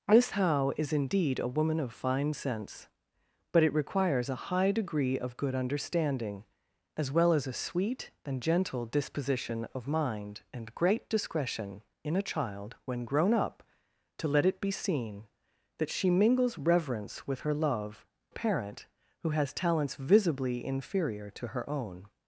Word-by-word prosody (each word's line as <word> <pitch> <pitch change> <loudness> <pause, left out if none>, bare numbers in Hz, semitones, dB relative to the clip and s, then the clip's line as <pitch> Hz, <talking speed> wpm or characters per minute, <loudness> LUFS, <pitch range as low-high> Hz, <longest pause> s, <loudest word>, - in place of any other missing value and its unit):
Miss 235 +4 +8
Howe 150 -8 +2
is 155 -2 -2
indeed 150 0 +1
a - - 0
woman 155 +5 +1
of 130 -7 -3
fine 135 +5 0
sense; 120 -7 -6 0.6
but 170 - +7
it 160 -1 +4
requires 150 -4 +1
a 130 - -5
high 185 +2 +3
degree 155 - 0
of 125 -1 -6
good 140 -2 -1
understanding, 130 - -1 0.5
as 145 -4 -1
well 170 +3 +5
as 150 -4 +2
a 130 -2 -4
sweet 205 +9 -2 0.2
and 135 -3 -3
gentle 165 -6 +1
disposition 125 -3 -2
of 130 -1 -6
mind, 110 -9 -2
and 115 -2 -10
great 185 - +2
discretion, 120 - -2 0.2
in 150 +3 -1
a 195 +1 +1
child, 110 - -4
when 125 -2 -4
grown 155 - +3
up, - - -1 0.5
to 160 - -2
let 150 +4 +4
it 185 0 +2
be 200 - -1
seen, 115 - -3 0.5
that - - -1
she 185 - +2
mingles 235 +7 +4
reverence 145 -11 0
with 135 -2 -3
her 150 - 0
love, 115 -9 -2 0.3
a - - -43
parent, 140 - -2 0.4
who 165 - 0
has 150 -2 0
talents 160 -5 0
visibly 135 - +3
inferior 135 - -2
to 120 +4 -8
her 120 +3 -5
own. 105 -10 -5
145 Hz, 160 wpm, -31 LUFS, 125-170 Hz, 0.6 s, Miss